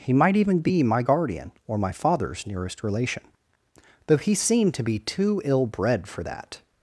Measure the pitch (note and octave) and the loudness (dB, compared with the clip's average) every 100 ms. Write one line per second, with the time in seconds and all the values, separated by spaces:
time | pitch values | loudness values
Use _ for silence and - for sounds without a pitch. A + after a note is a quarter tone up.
0 | - C3 E3+ G3+ G3+ F3+ E3+ F3+ B2 A#2 | 2 4 4 4 2 2 2 2 2 2
1 | B2 D3 D3 D#2 F2+ _ - G#2+ F#2+ - | 2 2 0 -6 -10 _ -6 -2 -2 0
2 | D3+ E3+ F2+ F2 - F#2+ F2+ - G#2+ G#2 | 0 0 -2 -6 -8 -6 -8 -6 -4 -2
3 | B2+ - - _ _ _ _ _ _ _ | -4 -6 -14 _ _ _ _ _ _ _
4 | - D3+ - G3+ - A#3 G3+ - A2+ G#2+ | 2 2 2 0 2 2 2 0 -2 -2
5 | - - G3+ G3+ C#3+ C3+ B2 - G#2+ A2+ | -4 -2 0 0 0 2 0 0 0 0
6 | F2+ - F2 - - - _ _ | -4 -10 -10 -10 -14 -20 _ _